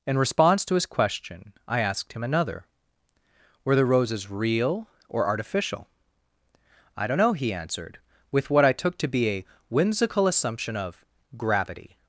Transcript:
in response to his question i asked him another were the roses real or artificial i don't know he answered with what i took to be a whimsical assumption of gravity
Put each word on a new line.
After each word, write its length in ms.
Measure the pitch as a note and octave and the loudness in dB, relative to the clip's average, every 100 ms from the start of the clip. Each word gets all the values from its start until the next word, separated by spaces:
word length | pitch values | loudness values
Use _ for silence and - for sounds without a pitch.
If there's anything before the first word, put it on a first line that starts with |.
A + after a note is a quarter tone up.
| - | -2
in 100 | C3+ | 0
response 480 | C3 - D#3+ G3 | 0 4 4 4
to 100 | - | 0
his 100 | F3+ | -2
question 680 | - - G#2 - - F2+ G#2 _ - | -2 0 0 -2 -10 -16 -18 _ -4
i 140 | A#2+ | -2
asked 320 | G#2 G2 - | -2 -4 -8
him 100 | A2+ | -8
another 420 | A#2+ D#3 C#3 F2+ _ _ _ _ _ _ _ _ _ _ | -2 0 -2 -6 _ _ _ _ _ _ _ _ _ _
were 120 | C3+ | 2
the 100 | C3+ | 2
roses 440 | B2+ B2+ A#2+ A2 G2 | 6 4 2 -4 -6
real 580 | G2+ A2+ A2+ B2 G3 A3 _ _ | -2 0 2 0 -2 -8 _ _
or 180 | A#2 F#2 | -2 0
artificial 600 | G#2+ - G3 - G2 - _ _ _ _ _ _ _ _ _ _ - | -2 -2 -2 -2 -8 -12 _ _ _ _ _ _ _ _ _ _ -6
i 100 | G#2+ | -2
don't 100 | C#3+ | 2
know 160 | A3+ | 2
he 200 | F3 B2 | 2 -2
answered 460 | F#2 E2 - E2 - _ _ _ | -4 -6 -10 -10 -18 _ _ _
with 180 | C#3 - | -2 2
what 160 | C#3+ | 4
i 80 | C#3 | 6
took 240 | - F3+ - | 4 -4 -2
to 80 | C#3 | -2
be 220 | B2 A2+ | 0 0
a 160 | G2 - _ _ | -2 -10 _ _
whimsical 600 | A#2+ F#3+ G#3+ A#3 G#3 F#3+ | 0 0 0 0 2 2
assumption 480 | F3+ B2 A2+ - G#2+ | 2 -2 -4 -6 -4
of 280 | F#2 - _ _ _ A2+ | -6 -10 _ _ _ -4
gravity 640 | A2+ G2+ F#2 E2+ - _ | 2 2 0 -8 -14 _